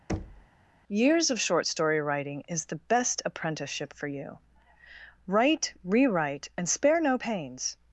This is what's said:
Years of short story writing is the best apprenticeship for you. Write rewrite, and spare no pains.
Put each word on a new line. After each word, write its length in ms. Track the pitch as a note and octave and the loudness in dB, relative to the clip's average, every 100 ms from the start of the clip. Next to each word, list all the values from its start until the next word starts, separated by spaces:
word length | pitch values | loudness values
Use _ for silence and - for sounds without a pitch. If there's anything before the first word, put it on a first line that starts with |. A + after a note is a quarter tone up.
| - - - - _ _ _ _ _ | -4 -6 -6 -20 _ _ _ _ _
Years 440 | G3+ B3+ E4 D4 | 2 4 4 2
of 80 | A#3 | 0
short 260 | - E3+ - | 2 2 0
story 340 | - D#3 D#3 | 0 0 2
writing 440 | D3 C#3+ C#3+ C#3+ - | 0 -2 -4 -10 -6
is 180 | E3+ - | -8 -6
the 100 | D#3+ | -10
best 440 | _ A#3+ B3 - - | _ 0 0 -4 -6
apprenticeship 680 | - E3 D#3 C#3+ - D3 | -6 -6 -6 -8 -8 -10
for 140 | - D3 | -8 -8
you. 320 | C#3 - - _ _ _ _ - - - _ - | -8 -12 -16 _ _ _ _ -20 -20 -20 _ 0
Write 480 | G3+ C4+ D#4 - - | 2 4 2 -2 -8
rewrite, 640 | F3+ G#3+ C4+ F3+ D3 C#3+ - - | 0 4 4 4 -2 -6 -10 -6
and 120 | F3 | -4
spare 320 | - C#4+ E4 | 2 4 4
no 180 | D4+ B3+ | 2 0
pains. 640 | A3+ G3+ C3+ B2+ - - _ | -2 -6 -6 -8 -8 -8 _